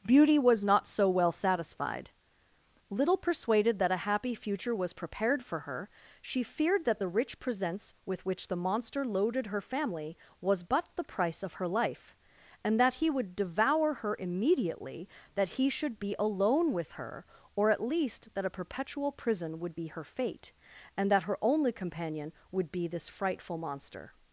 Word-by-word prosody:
Beauty 295 +7 +8
was 240 -6 +6
not 200 0 +5
so 200 -2 +3
well 180 -2 +4
satisfied. 185 -2 -1 0.8
Little 280 - +3
persuaded 230 - +3
that 185 -2 +2
a 185 +2 -1
happy 210 +4 +1
future 215 +1 -3
was 180 -4 -2
prepared 225 - -1
for - - -5
her, - - -8 0.3
she 255 - -1
feared 325 - +1
that 220 -3 +1
the 195 - -1
rich 225 +9 0
presents 200 -6 -3
with 185 -2 -5
which 185 -1 -1
the 185 - -2
Monster 220 +9 -1
loaded 230 +2 0
her 205 0 -2
family 190 - -4 0.2
was 190 0 +1
but 240 - 0
the 345 - -2
price 175 - -1
of 190 - -6
her 185 - -3
life, 220 +7 -2 0.5
and 220 +2 +2
that 250 0 +6
he 320 +5 +1
would 250 - -2
devour 245 - +3
her 210 -3 -3
immediately 185 - -1 0.3
that 195 -2 0
he 270 +1 +3
should 275 -6 -1
be 200 0 -3
alone 215 - +3
with 170 -3 -4
her, - - -10 0.3
or 210 +2 +4
at 215 - +2
least 260 -3 -1
that 195 -1 -3
a 190 - 0
perpetual 270 +10 -4
prison 175 - -2
would 170 -1 -7
be 165 -1 -5
her 160 0 -10
fate, 250 - -5 0.5
and 195 +1 +2
that 195 -1 +6
her 200 - -2
only 260 +3 +3
companion 160 -6 -6 0.2
would 185 -5 -2
be 175 -1 -2
this 165 -2 -4
frightful 185 -3 -4
Monster. 140 -4 -8
205 Hz, 175 wpm, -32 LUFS, 180-250 Hz, 0.8 s, Beauty